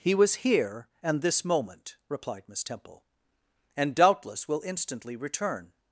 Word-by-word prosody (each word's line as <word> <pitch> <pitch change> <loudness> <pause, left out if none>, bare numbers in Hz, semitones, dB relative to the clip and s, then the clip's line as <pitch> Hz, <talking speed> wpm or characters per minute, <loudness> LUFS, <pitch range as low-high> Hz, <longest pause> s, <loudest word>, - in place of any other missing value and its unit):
'He 185 +2 +4
was 205 0 +5
here 115 - +1 0.2
and 155 -3 0
this 175 -2 +3
moment,' 145 - -3
replied - - -8
Miss - - -4
Temple; - - -11 0.7
'and 145 -1 -1
doubtless 180 +4 +5
will 150 0 -2
instantly 140 - -5
return. 145 - -5
155 Hz, 140 wpm, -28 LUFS, 120-185 Hz, 0.7 s, was